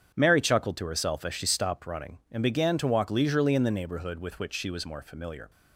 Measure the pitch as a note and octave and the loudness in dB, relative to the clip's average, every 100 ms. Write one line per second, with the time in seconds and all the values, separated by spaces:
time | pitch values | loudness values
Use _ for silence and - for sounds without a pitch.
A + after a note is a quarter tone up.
0 | _ - D3+ E3 - A#2 G2+ E2+ E2+ D#2+ | _ 2 6 6 4 2 2 -4 -4 -2
1 | F2+ D#2 E2+ - F#2 - F#2 F2+ - E2 | -2 -2 -6 -4 -2 0 -2 -2 -6 -8
2 | C#2+ - _ A2+ A#2+ A#2+ E3 E3 C#3 A2+ | -10 -16 _ 0 0 2 2 2 2 2
3 | G2+ G#2+ D3 D3 C#3+ C#3 A#2+ G2+ F2 F2 | 2 2 2 4 4 4 4 0 -2 -6
4 | F2 F2 F2 - F2+ - G2 F2 E2 D2+ | -6 -6 -8 -6 -8 -4 -6 -6 -8 -10
5 | - D#2 E2+ D#2 A1+ _ _ | -12 -10 -10 -10 -14 _ _